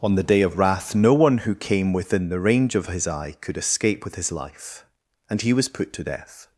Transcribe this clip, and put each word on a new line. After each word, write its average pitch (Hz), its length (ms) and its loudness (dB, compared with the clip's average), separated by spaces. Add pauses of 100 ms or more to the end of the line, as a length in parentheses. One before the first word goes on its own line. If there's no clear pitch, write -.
On 101 120 2
the 95 80 2
day 101 180 4
of 87 160 0
wrath 95 380 0
no 110 180 6
one 147 260 4
who 107 140 -4
came 95 400 0
within 92 360 -2
the 90 100 -4
range 120 340 2
of 92 140 0
his 87 200 -4
eye 76 320 -8
could - 160 -8
escape - 480 -2
with - 120 -12
his 90 160 -6
life, - 520 -12 (460)
and 107 100 -2
he 120 140 0
was 127 160 2
put - 240 -6
to - 100 -10
death. - 460 -10 (120)